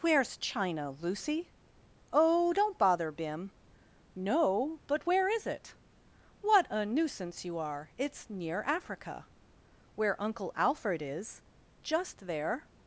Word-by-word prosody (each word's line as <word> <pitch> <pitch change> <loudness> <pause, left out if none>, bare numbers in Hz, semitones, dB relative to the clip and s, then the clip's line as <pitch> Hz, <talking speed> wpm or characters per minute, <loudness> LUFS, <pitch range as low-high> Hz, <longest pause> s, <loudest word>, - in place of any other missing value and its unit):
"Where's 305 -7 +4
China, 170 - -2
Lucy?" 200 - -3 0.6
"Oh, 335 +3 +6
don't 410 +1 +2
bother, 175 -4 +4
Bim." 160 +4 -6 0.6
"No, 260 - +2
but 295 +3 0
where 375 +2 +4
is 445 0 0
it?" - - -6 0.6
"What 410 -3 +6
a 210 -1 0
nuisance 215 - -2
you 170 -1 -4
are! 150 -1 -5
It's 275 +3 -4
near 185 -2 -4
Africa." 305 +7 -4 0.7
"Where 210 -2 +1
Uncle 205 -2 -4
Alfred 200 - +1
is?" 150 - -7 0.4
"Just 320 - -2
there." 170 - -3
215 Hz, 120 wpm, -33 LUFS, -, 0.7 s, Oh